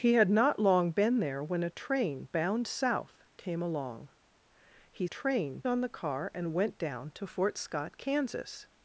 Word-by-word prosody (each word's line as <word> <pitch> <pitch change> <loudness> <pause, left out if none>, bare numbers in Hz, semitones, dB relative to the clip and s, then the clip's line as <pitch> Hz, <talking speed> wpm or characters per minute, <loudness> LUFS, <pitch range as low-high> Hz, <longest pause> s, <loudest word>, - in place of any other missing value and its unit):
He 240 -1 +6
had 215 -5 +7
not 235 +8 +6
long 185 -4 +5
been 210 +8 +3
there 140 -8 -2
when 175 +3 -1
a 170 - 0
train 185 - -2
bound 195 +9 +1
south 250 +1 -1
came 170 -3 -4
along. 140 -9 -4 0.8
He 180 - -3
train 180 - -1
on 245 0 +2
the 250 - -2
car 145 -6 -4
and 170 -2 -4
went 195 +5 +1
down 145 -3 -5
to 200 - -7
Fort 190 +2 -1
Scott, 150 -1 -5
Kansas. 275 -2 -3
180 Hz, 170 wpm, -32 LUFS, 160-235 Hz, 0.8 s, had